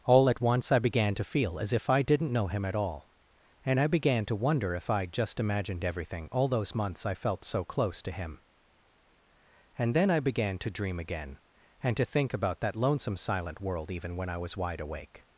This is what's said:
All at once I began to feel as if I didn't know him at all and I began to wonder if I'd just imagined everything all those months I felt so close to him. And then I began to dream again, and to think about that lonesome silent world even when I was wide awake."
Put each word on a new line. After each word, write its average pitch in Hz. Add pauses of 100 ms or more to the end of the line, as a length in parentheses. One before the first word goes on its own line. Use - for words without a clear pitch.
All 131
at -
once 120
I 131
began 110
to 104
feel 98
as 104
if 120
I 135
didn't 147
know 113
him 98
at 95
all 90 (560)
and 131
I 139
began 143
to 113
wonder 107
if 90
I'd 95
just -
imagined 101
everything 85
all 127
those 120
months 104
I 101
felt 98
so 98
close -
to 92
him. 82 (1400)
And 120
then 185
I 165
began 113
to 101
dream 92
again, 78 (420)
and 120
to 127
think 143
about 98
that 107
lonesome 127
silent 87
world 90
even 87
when 90
I 87
was 87
wide 87
awake." 76 (120)